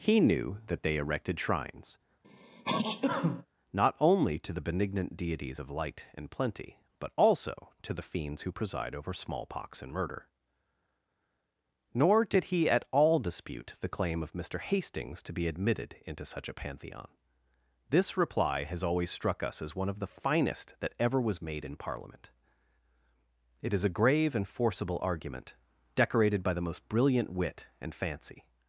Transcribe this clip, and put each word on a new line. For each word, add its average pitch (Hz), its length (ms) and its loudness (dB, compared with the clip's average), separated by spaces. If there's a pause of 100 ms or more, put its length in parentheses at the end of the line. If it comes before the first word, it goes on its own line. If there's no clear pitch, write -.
He 220 180 6
knew 87 460 6
that 85 160 -2
they 78 160 2
erected 76 420 0
shrines, - 600 -2 (1700)
not 104 260 2
only 151 400 4
to - 140 -8
the 82 100 -4
benignant 92 540 -2
deities 80 440 -4
of 69 120 -10
light 76 340 -6 (100)
and 76 160 -10
plenty, - 500 -6 (200)
but - 160 -8
also - 560 0 (120)
to 98 100 -6
the 85 80 -6
fiends 76 400 -6
who 92 100 -4
preside 62 420 -6
over 76 200 -8
smallpox - 680 -8
and 67 120 -10
murder. - 340 -6 (1700)
Nor 196 320 6
did 190 200 2
he 170 220 2
at 117 240 4
all 151 260 6
dispute 71 640 -4
the 92 80 -4
claim 82 340 0
of 78 120 -6
Mister 85 240 -6
Hastings 82 640 -4
to - 100 -10
be 85 160 0
admitted 95 560 -2
into 80 220 -8
such - 240 -8
a - 40 -10
Pantheon. - 540 -10 (800)
This 180 280 2
reply 73 460 2
has 82 200 -4
always 87 260 2
struck - 320 -2
us - 200 -4
as 78 120 -6
one 95 140 -2
of 101 120 -4
the 101 140 -6
finest 139 680 0
that - 200 -2
ever 123 220 2
was 107 200 0
made 78 220 -6
in 71 140 -10
Parliament. - 520 -10 (1300)
It 101 100 0
is 98 140 2
a 87 120 0
grave 139 380 4
and 98 100 0
forcible 101 560 -2
argument, 80 520 -4 (420)
decorated 107 480 4
by 92 80 2
the 87 160 0
most - 220 -6
brilliant 123 440 4
wit 90 360 -2 (120)
and 80 140 -6
fancy. - 560 -8 (200)